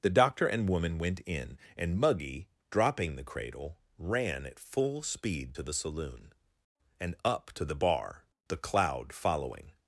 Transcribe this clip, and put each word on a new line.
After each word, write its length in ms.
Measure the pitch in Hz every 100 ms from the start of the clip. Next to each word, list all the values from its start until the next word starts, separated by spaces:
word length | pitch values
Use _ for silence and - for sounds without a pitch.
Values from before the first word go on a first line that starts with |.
The 80 | 98
doctor 380 | 92 131 - 170
and 200 | 113 98
woman 300 | 90 82 82
went 220 | 87 90
in, 360 | - 80 57 - - -
and 200 | 85 90
Muggy, 520 | 151 101 69 69 - _ _
dropping 440 | 104 120 - 85
the 80 | 65
cradle, 560 | 69 - 58 62 73 - _ -
ran 480 | 82 120 113 69
at 140 | 67 -
full 440 | - - 135 143
speed 520 | 151 - 113 78 64
to 100 | -
the 100 | 67
saloon, 580 | 73 82 78 73 60 - _ _ _ _ _ _ _
and 160 | 87 87
up 280 | - 117 -
to 100 | -
the 100 | 76
bar, 520 | 76 90 73 50 - _ _ _
the 80 | -
cloud 560 | - 101 85 65 62
following. 600 | - 95 78 65 50 - _